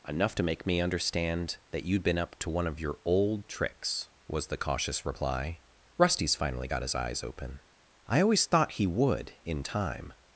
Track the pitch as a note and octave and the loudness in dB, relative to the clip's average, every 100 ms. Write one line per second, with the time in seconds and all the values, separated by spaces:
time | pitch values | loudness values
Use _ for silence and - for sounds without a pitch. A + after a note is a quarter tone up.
0 | - D2+ G#2 - F2 D#2+ G2 F2 F2+ F2 | -4 0 0 2 0 0 0 2 2 0
1 | - F2 E2+ E2+ E2+ - _ D#2+ E2+ G2 | -2 -2 0 -2 -4 -8 _ -6 0 2
2 | F2+ E2+ E2+ - - E2 E2+ D2+ D2+ C#2+ | 2 0 -2 -6 -2 0 -2 -2 -4 -2
3 | - F#2 G2+ A2 - - - - - - | 2 4 4 0 -6 -4 -4 -4 -6 -6
4 | - _ - D#2 - C#2+ - C2 - C#2 | -10 _ -6 -4 -4 -4 -2 -2 -2 -4
5 | C#2+ C#2 C#2 C2 D2+ E2 - _ _ - | -4 -2 -2 -2 -4 -8 -16 _ _ 4
6 | E3+ - D#2+ - D2 B1 B1+ C2 C2 C2 | 4 4 0 0 0 -2 -4 -4 -2 -4
7 | A#1+ A#1 A#1 - C2+ C2+ - _ _ _ | -4 -6 -8 -8 -10 -12 -16 _ _ _
8 | - B2+ G3+ G#3 - E3 D3+ - F#2+ F#2 | 0 2 4 4 4 4 4 2 2 4
9 | C3+ F2+ - - E2 D2+ C#2+ G#2 F#2 A#1 | 2 2 -4 -10 -4 -4 -2 -2 -2 -4
10 | - - _ | -10 -16 _